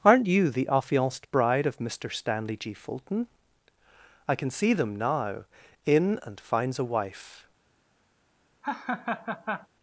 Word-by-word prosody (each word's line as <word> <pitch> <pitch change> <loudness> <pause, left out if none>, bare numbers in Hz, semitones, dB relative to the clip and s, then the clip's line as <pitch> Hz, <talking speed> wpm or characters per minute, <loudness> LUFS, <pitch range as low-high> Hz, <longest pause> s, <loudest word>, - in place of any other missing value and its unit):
Aren't 230 +4 +10
you 185 -2 +5
the 130 0 -1
affianced 135 0 +1
bride 130 +2 +4
of 145 - -3
Mister 115 -2 -5
Stanley 110 0 -3
G. 110 0 -7
Fulton? 200 - -5 1.0
I - - +4
can 135 - -2
see 205 - +3
them 105 - 0
now: 120 -2 -1 0.4
'In 175 +9 +5
and 100 -4 -13
Finds 125 +3 -1
a 135 - +1
Wife. 110 -5 -5
130 Hz, 120 wpm, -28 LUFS, 115-155 Hz, 1.0 s, Aren't